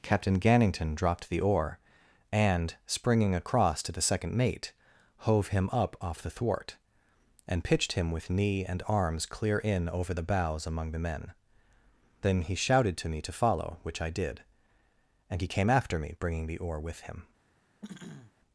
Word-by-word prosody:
"Captain 95 -1 +2
Gannington 100 -8 +5
dropped 85 +1 -1
the 85 -2 -1
oar, 95 -7 +2 0.5
and, 95 -6 +2
springing 110 -6 +3
across 85 - +2
to - - -5
the - - -8
second - - +2
mate, - - 0 0.5
hove 105 -3 +4
him 95 -1 +1
up - - 0
off - - -7
the - - -6
thwart, - - -3 0.7
and 90 +1 -2
pitched 155 +4 +3
him 90 -4 -1
with 80 +2 -6
knee 95 0 +1
and 90 0 -5
arms 85 -6 +1
clear 105 -2 -1
in 95 -6 0
over 90 +2 -3
the 90 -1 -4
bows 80 -4 -1
among 80 0 -5
the 80 - -5
men; 80 -3 -6 0.9
then 95 -3 +2
he 95 +4 -4
shouted 100 -1 +4
to 85 - -5
me 80 -1 -5
to - - -8
follow, - - 0
which - - -7
I 80 - -2
did, 80 - -5 0.9
and 90 - -4
he 95 - -2
came 100 +3 +2
after 125 -10 +3
me, 75 +2 -8
bringing 80 -3 -4
the 80 +1 -7
oar 85 -4 -5
with 85 +3 -9
him. - - -14
90 Hz, 170 wpm, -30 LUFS, 80-100 Hz, 0.9 s, Gannington